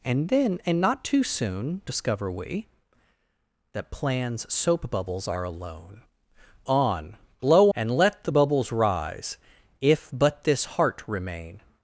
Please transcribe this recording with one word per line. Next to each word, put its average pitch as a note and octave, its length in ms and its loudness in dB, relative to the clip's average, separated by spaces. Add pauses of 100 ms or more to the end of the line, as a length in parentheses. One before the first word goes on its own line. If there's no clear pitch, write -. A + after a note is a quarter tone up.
And C3 260 -2
then, B3+ 360 2
and E3+ 160 2
not A3+ 220 0
too C#4 200 2
soon, A#2+ 640 -4
discover G2+ 460 -4
we A2 360 -6 (1040)
That - 180 -8
plans B2+ 600 -4
soap - 380 0
bubbles F#2+ 380 -4
are F2+ 160 -4
alone. F2 580 -10 (640)
On! G2+ 500 0 (240)
blow! F3+ 340 8
and A2+ 180 -2
let F3 320 2
the D#3+ 80 -4
bubbles C#3+ 420 2
rise, F#2 680 0 (420)
If D3 320 2
but C#3+ 320 2
this D3 200 2
heart - 440 0
remain! F#2 540 -6 (220)